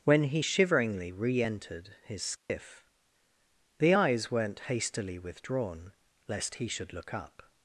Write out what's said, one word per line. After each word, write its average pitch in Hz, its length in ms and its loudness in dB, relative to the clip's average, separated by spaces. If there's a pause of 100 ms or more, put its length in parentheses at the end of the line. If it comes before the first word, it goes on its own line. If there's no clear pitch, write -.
When 151 220 6
he 147 160 0
shiveringly 117 720 2
re 120 300 0
entered 101 500 -4 (140)
his 101 180 -8
skiff - 640 -8 (960)
the 165 140 8
eyes 139 380 4
weren't 110 300 -2
hastily 101 580 -4
withdrawn 90 720 -6 (360)
lest - 280 -6
he 117 120 -4
should - 240 -8
look 87 200 -10
up. - 380 -10 (140)